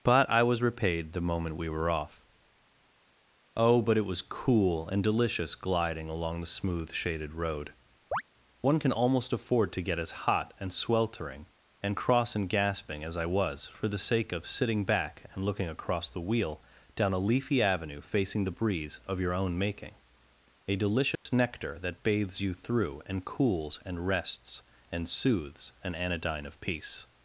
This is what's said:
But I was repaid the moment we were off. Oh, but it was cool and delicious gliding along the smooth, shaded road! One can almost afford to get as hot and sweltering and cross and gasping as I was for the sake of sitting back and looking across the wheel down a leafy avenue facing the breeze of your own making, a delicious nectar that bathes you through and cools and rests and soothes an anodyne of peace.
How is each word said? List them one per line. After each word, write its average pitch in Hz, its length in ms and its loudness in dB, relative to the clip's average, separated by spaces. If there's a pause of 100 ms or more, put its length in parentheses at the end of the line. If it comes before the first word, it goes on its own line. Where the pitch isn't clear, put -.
But 127 280 6
I 113 100 6
was 120 220 4
repaid 87 500 0
the 87 80 -2
moment 85 360 -2
we 82 120 -4
were 80 200 0
off. 78 360 -2 (1300)
Oh, 117 260 6
but 110 160 4
it 107 80 2
was 92 180 -4
cool 90 640 2
and 98 140 2
delicious 107 500 0
gliding 85 560 -2
along 82 320 -2
the 85 60 -6
smooth, 85 440 -2
shaded 78 440 -4
road! 80 380 -4 (880)
One 147 180 4
can 139 140 2
almost 127 400 2
afford 113 400 2
to - 80 -2
get 85 180 -2
as - 260 -6
hot 92 340 0
and 95 140 -4
sweltering 87 760 -2 (340)
and 101 140 -2
cross 120 400 2
and 98 140 0
gasping 101 540 -2
as 82 140 -6
I 82 80 -2
was 85 420 0
for - 220 -4
the 101 100 -2
sake 113 320 0
of 82 160 -6
sitting 110 380 0
back 92 480 -2
and 95 120 -4
looking 101 220 -2
across 85 420 -4
the 90 120 -6
wheel 87 400 -2 (340)
down 101 180 2
a 92 60 2
leafy 123 440 2
avenue 82 380 0
facing 101 440 0
the 92 60 0
breeze 85 580 -2
of 95 120 -2
your 90 140 0
own 92 240 0
making, 101 380 -4 (720)
a 101 80 2
delicious 104 560 0
nectar 120 480 0
that 90 240 -6
bathes 104 360 0
you 95 140 0
through 87 520 -2
and 95 200 -4
cools 87 600 0
and 87 200 -6
rests - 580 -4 (260)
and 85 180 -4
soothes 82 640 -2 (100)
an 87 140 -6
anodyne 82 500 -2
of - 140 -14
peace. - 460 -6 (180)